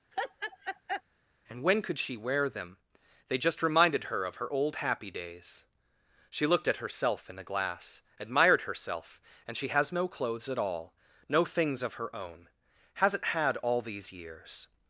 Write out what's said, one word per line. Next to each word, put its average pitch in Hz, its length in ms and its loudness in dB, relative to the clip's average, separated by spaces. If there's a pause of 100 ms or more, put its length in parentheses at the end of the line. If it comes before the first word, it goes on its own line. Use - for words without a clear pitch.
(1500)
And 117 140 -8
when 196 200 4
could 156 160 -4
she - 180 -4
wear 131 340 0
them? 92 280 -8 (500)
They 131 100 2
just 156 240 2
reminded 160 420 6
her 101 200 -2
of 92 120 -4
her - 160 -6
old 147 240 0
happy 117 340 -4
days. 87 560 -12 (640)
She - 160 -2
looked 165 220 4
at 120 100 0
herself 113 520 -2
in 95 60 -12
the 92 80 -12
glass, 95 580 -4 (180)
admired 139 420 4
herself, - 580 -6 (260)
and 117 100 -8
she 135 120 -4
has 143 240 2
no 180 160 0
clothes 117 400 -4
at 131 100 -2
all, 90 360 -2 (340)
no 156 160 4
things 147 380 0
of 127 120 -4
her - 200 -6
own, 87 340 -10 (460)
hasn't 196 320 2
had 147 320 2
all 120 240 2
these 104 300 -8
years! 82 560 -14 (220)